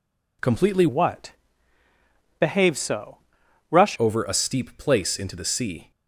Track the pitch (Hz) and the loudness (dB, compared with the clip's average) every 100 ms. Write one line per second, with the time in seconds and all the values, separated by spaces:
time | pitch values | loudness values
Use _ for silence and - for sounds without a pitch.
0 | _ _ _ _ - 113 202 185 170 127 | _ _ _ _ -2 2 2 2 2 2
1 | 160 98 - _ _ _ _ _ _ _ | -2 -4 -20 _ _ _ _ _ _ _
2 | _ _ _ _ 160 196 185 139 - 110 | _ _ _ _ 0 2 2 0 -6 -6
3 | 120 - _ _ _ _ _ 160 208 - | -8 -20 _ _ _ _ _ 4 4 4
4 | 113 110 98 - - 131 117 - - 123 | 0 0 -2 -4 -2 -4 -6 -8 0 0
5 | 85 - 95 90 87 - 117 78 - _ | 0 -6 -8 -8 -6 -4 -6 -8 -16 _